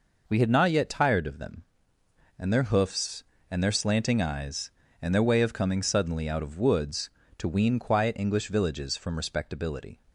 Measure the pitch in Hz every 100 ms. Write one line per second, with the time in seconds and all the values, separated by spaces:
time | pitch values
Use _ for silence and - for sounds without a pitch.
0 | _ _ _ - 113 127 180 156 123 -
1 | 143 101 73 69 76 82 - _ _ _
2 | _ _ _ - 92 117 120 101 95 -
3 | - - _ _ _ 92 95 104 107 107
4 | 110 117 82 71 71 - - _ _ _
5 | 87 95 117 117 117 - 95 95 92 104
6 | 85 80 78 78 76 78 131 92 73 -
7 | - _ _ - 90 92 110 120 - 107
8 | 113 110 101 104 - 104 90 71 69 -
9 | - 80 - 78 - 76 82 67 50 -
10 | _